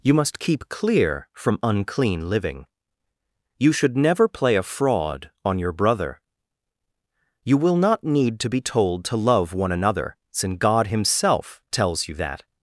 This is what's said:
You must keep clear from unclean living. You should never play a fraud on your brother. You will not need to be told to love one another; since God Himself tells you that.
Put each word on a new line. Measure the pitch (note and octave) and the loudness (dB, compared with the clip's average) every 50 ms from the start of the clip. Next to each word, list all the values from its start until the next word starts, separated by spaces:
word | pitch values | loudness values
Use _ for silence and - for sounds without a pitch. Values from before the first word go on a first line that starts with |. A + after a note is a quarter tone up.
| _ | _
You | C3 C#3+ | 4 4
must | D#3 D3 - - - | 4 2 0 -6 -4
keep | - - D#3+ - - _ | -2 -2 -2 -2 -2 _
clear | - - - G#3+ A#3 E3 G2+ D#2 D2 C#2 - _ _ | -8 -4 -2 2 4 4 2 2 0 -4 -8 _ _
from | - - A#2+ G#2 - | -4 -2 -2 0 0
unclean | - A#2 G#2 G2+ G2 - - - C3+ G#2+ F#2 E2 D#2+ F2 | 0 0 0 0 -2 -2 -2 -2 0 0 0 -2 -4 -2
living. | G2+ A2 F2+ E2 C2+ C2+ C#2 _ _ _ _ _ _ _ _ _ _ _ _ _ _ _ _ _ _ _ | -4 -2 -2 -4 -8 -8 -18 _ _ _ _ _ _ _ _ _ _ _ _ _ _ _ _ _ _ _
You | B2 D3+ | 2 2
should | D3+ - - C3+ A#2+ | 2 2 0 0 2
never | C3+ C#3+ D#3 F3+ F3 A3+ | 2 2 2 4 2 2
play | A3 - - C#3 B2 A2 | 0 2 -2 0 2 2
a | F#2+ F#2 | 2 0
fraud | - - - C#3 C3+ A#2+ F#2 D#2 D#2 C#2 C#2 - - _ _ _ | -4 -4 -2 0 0 2 0 0 -2 -6 -8 -12 -18 _ _ _
on | G2+ F#2+ F#2 | -2 0 0
your | F2 F2+ | -2 -4
brother. | E2 E2 G2 G#2+ A#2+ G2 F2 C#2 B1+ _ _ _ _ _ _ _ _ _ _ _ _ _ _ _ _ _ _ _ _ _ _ _ _ _ _ | -2 2 2 2 2 0 -2 -6 -8 _ _ _ _ _ _ _ _ _ _ _ _ _ _ _ _ _ _ _ _ _ _ _ _ _ _
You | A#2 C3+ | 2 2
will | C#3 D#3 F3+ F3 | 4 4 2 4
not | F3 F#3 G#3 A3+ - - | 4 4 2 2 0 0
need | D#3 D3 D3 C3 A#2+ A2+ A2 | 0 2 2 2 2 0 -2
to | - A2+ | -4 -2
be | A#2+ C3 | -2 -4
told | - - - A#2+ G2+ F2+ F2 F2+ F2 | -4 0 2 2 2 2 0 -4 -4
to | - A#2+ | -4 -4
love | A2 G#2+ A#2+ B2 G2+ F2 E2 F#2 | 0 2 2 2 2 2 -2 -2
one | F#2 F#2+ F#2 | -2 -2 0
another; | F2 F2+ F#2+ G#2 G#2 F#2 C#2 - - _ _ _ | 0 0 0 0 0 -2 -6 -8 -10 _ _ _
since | - - - F#2+ F#2 | -8 -6 -4 -4 -4
God | F2+ - G#2+ A2 A2+ A2 | 0 0 2 2 2 0
Himself | F#2 A2+ A2 G#2 - - - - G3 C#3 D#2 - - - _ _ _ | 0 -2 -2 -2 -2 -2 0 0 0 0 0 -2 -10 -20 _ _ _
tells | - - G#2 F2+ E2 - - | -2 -2 0 0 -2 -4 -8
you | - D#2 | -8 -6
that. | D#2+ E2 C#2+ C#2 - - _ _ _ | -6 -6 -6 -8 -12 -16 _ _ _